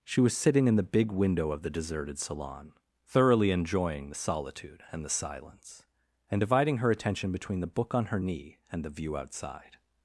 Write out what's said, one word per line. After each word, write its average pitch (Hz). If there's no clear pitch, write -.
She -
was 120
sitting 139
in 113
the 104
big 110
window 92
of 73
the 85
deserted 76
salon, 71
thoroughly 120
enjoying 85
the 71
solitude -
and 80
the 71
silence, -
and 101
dividing 127
her 117
attention 101
between 92
the 87
book -
on 117
her 104
knee 82
and 82
the 78
view 76
outside. -